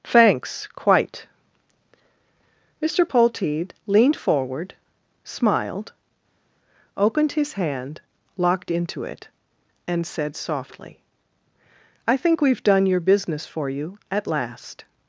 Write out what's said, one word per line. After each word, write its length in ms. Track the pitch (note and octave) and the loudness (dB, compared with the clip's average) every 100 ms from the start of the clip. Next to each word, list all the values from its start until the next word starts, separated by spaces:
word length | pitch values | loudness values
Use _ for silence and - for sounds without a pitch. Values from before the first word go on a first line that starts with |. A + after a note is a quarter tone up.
"Thanks! 640 | - A#3 A3+ C3 - - - | 4 6 6 4 -4 -14 -16
quite." 540 | - - F3 G2+ - - _ _ _ _ _ _ _ _ _ _ _ _ _ _ _ | -4 2 2 0 -10 -20 _ _ _ _ _ _ _ _ _ _ _ _ _ _ _
Mister 240 | D#4 - | -4 0
Polteed 680 | E4+ B3 A#3 A#3 E3 D3+ F3+ - | 2 4 2 2 -2 -2 -6 -10
leaned 300 | - G3+ C4 | 2 4 4
forward, 600 | - - C#3 C3 C3 F#3+ - _ _ _ _ | 2 0 0 0 -6 -10 -14 _ _ _ _
smiled, 680 | - - A#3 C#3+ G#2 F#3 G#3+ _ _ _ _ _ _ _ _ _ _ - | -18 -2 0 2 -2 -8 -10 _ _ _ _ _ _ _ _ _ _ 0
opened 360 | G#3 C4 D4+ | 0 2 0
his 200 | - D4 | -2 -4
hand, 480 | G3 E3 C3+ C3 D#3 _ _ _ - | -2 -4 -4 -8 -12 _ _ _ -2
locked 320 | F3 F3+ - | -2 -2 -2
into 360 | E3+ F3 D3+ | -4 -4 -6
it, 240 | E2+ - - _ _ _ _ _ - | -8 -10 -16 _ _ _ _ _ -6
and 180 | E3+ | -4
said 300 | E3 - D3+ | -4 -6 -6
softly: 640 | D3 - C#3+ B2+ - - G#2 _ _ _ _ _ _ _ _ _ _ - | -6 -6 -6 -6 -16 -18 -20 _ _ _ _ _ _ _ _ _ _ -2
"I 80 | C4 | 0
think 260 | E4 E4 | 2 2
we've 220 | C#4 B3 | 2 2
done 240 | - G3 F#3+ | 4 4 4
your 140 | F#3 | 2
business 460 | E3+ G3 F#3+ D3+ - | 2 2 2 -8 -8
for 220 | D#3+ C#3 | -6 -4
you 300 | C#3 D#3+ G3+ _ | -4 -8 -12 _
at 200 | G3+ G3+ | -6 -2
last." 560 | D#3 B2 A#2 - - - _ | -2 -4 -8 -18 -20 -20 _